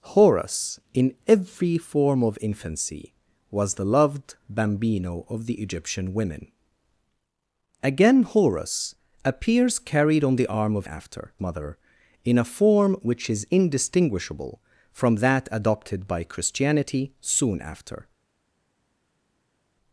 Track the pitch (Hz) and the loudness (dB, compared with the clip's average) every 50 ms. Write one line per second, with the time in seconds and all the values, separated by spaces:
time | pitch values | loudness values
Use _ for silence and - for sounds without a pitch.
0 | _ - - 196 214 185 113 85 - - - - - - - - _ _ - 131 | _ 2 6 6 6 8 6 2 -2 -4 -8 -8 -8 -8 -10 -14 _ _ 0 0
1 | 127 131 - _ _ - 226 202 180 - - - 185 175 165 165 - - - 147 | 0 0 -2 _ _ 4 4 4 4 -6 -4 -2 -2 0 0 -2 -4 -2 0 2
2 | 143 143 139 131 117 110 107 - - 107 101 - - 82 80 - - - 76 76 | 2 2 2 2 2 0 0 -2 -4 -4 -4 -4 -8 -10 -6 -6 -8 -8 -8 -12
3 | - - _ _ _ _ _ _ _ _ - 101 101 98 - - 98 98 113 143 | -16 -18 _ _ _ _ _ _ _ _ -2 -2 -2 -2 -2 -4 -2 2 4 4
4 | 151 143 143 143 - - - _ _ - 104 110 110 104 104 101 113 113 110 95 | 4 2 0 -6 -14 -16 -20 _ _ -8 -4 -2 -2 -2 0 0 0 0 0 -2
5 | 90 90 87 85 - - 117 113 113 117 117 - 107 92 90 82 - - - 95 | -4 -6 -8 -10 -10 -10 -10 -8 -6 -8 -8 -8 -6 -8 -8 -8 -8 -8 -8 -6
6 | 92 92 92 107 110 90 76 - - _ _ _ _ _ _ _ _ _ _ _ | -6 -4 -4 -4 -4 -4 -6 -10 -16 _ _ _ _ _ _ _ _ _ _ _
7 | _ _ _ _ _ _ _ _ _ _ _ _ _ _ _ _ - 139 135 135 | _ _ _ _ _ _ _ _ _ _ _ _ _ _ _ _ -2 -2 2 4
8 | 190 226 262 262 220 - - 214 190 131 92 76 80 - - - - - - _ | 6 6 6 6 4 4 2 2 2 4 0 0 -6 -8 -8 -8 -8 -10 -14 _
9 | _ _ _ _ _ 135 131 - - - 226 240 247 247 - - _ - 147 147 | _ _ _ _ _ -4 -4 -2 -2 0 2 2 2 0 -2 -4 _ -2 0 2
10 | 147 156 156 156 143 131 131 123 123 - 107 107 107 107 107 101 95 - - 95 | 2 4 2 2 2 2 2 0 0 -2 0 -2 0 0 0 -2 -4 -6 -12 -14
11 | - - - - - - _ _ 95 90 82 80 73 73 - _ _ _ _ _ | -14 -14 -16 -16 -16 -16 _ _ -8 -6 -6 -8 -10 -10 -12 _ _ _ _ _
12 | _ _ _ _ _ 123 120 120 117 - - - 202 214 208 202 202 196 190 185 | _ _ _ _ _ 2 2 2 2 0 0 2 4 4 6 4 4 2 0 -2
13 | - 117 120 - - - 117 101 104 _ 175 185 190 170 139 127 - - - 185 | -2 -4 -4 -4 -4 -4 -4 -4 -2 _ 2 2 2 2 0 -2 -4 0 0 2
14 | 180 143 101 90 - - 76 71 71 64 62 _ _ _ _ _ _ _ _ - | 2 2 0 -4 -6 -8 -12 -12 -12 -12 -14 _ _ _ _ _ _ _ _ 0
15 | - 120 113 101 120 127 135 131 - - - 110 104 110 107 - - - 104 92 | 2 2 2 4 2 2 2 0 -2 -4 -8 -2 0 0 0 0 -4 -8 -8 -8
16 | 98 - 90 85 82 _ - - 87 - - - 135 143 151 151 135 - - 131 | -4 -4 -4 -4 -4 _ -8 -8 -8 -6 -4 -2 0 0 0 0 -2 -2 -4 -4
17 | 135 139 _ _ - - - - 147 117 95 71 - 76 78 - - - - - | -4 -6 _ _ -6 -4 -2 0 0 0 -2 -4 -6 -10 -14 -16 -14 -16 -16 -16
18 | - _ _ _ _ _ _ _ _ _ _ _ _ _ _ _ _ _ _ _ | -16 _ _ _ _ _ _ _ _ _ _ _ _ _ _ _ _ _ _ _
19 | _ _ _ _ _ _ _ _ _ _ _ _ _ _ _ _ _ _ | _ _ _ _ _ _ _ _ _ _ _ _ _ _ _ _ _ _